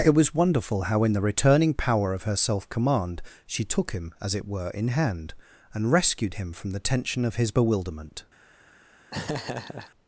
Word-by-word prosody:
It 155 -2 +6
was 155 -1 +5
wonderful 150 - +1
how, 105 +4 +1
in 110 -1 +2
the 100 - -1
returning 140 +9 +4
power 105 -8 0
of 95 -1 -6
her 105 -1 -2
self 100 0 +4
command, 115 - -1 0.2
she - - -3
took - - -2
him, 85 -2 -9
as 100 -1 -1
it 105 -1 -6
were, 95 -4 -6
in 105 +3 -4
hand, 120 - -2 0.4
and 110 +2 -2
rescued 115 - +4
him 90 -5 -8
from 100 +3 -8
the 100 - -6
tension 125 +3 -1
of 115 - -2
his 115 -2 +1
bewilderment. 95 -10 -2
105 Hz, 175 wpm, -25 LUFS, 95-125 Hz, 0.4 s, It